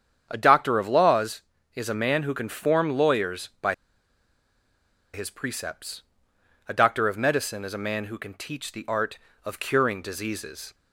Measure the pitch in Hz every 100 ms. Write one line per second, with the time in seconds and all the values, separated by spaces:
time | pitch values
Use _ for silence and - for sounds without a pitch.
0 | _ _ _ 117 139 147 - 113 101 139
1 | 180 117 110 - _ _ _ - 110 107
2 | 117 151 143 139 110 - 147 160 165 131
3 | 151 123 92 90 - _ 101 92 _ _
4 | _ _ _ _ _ _ _ _ _ _
5 | _ 101 98 - 127 - 85 - - -
6 | _ _ _ _ _ _ - 104 117 -
7 | 110 101 135 147 - 104 98 101 104 107
8 | 104 110 101 98 - 143 - 113 104 110
9 | 107 - _ _ 107 - - 135 127 98
10 | 98 87 107 104 76 76 - _ _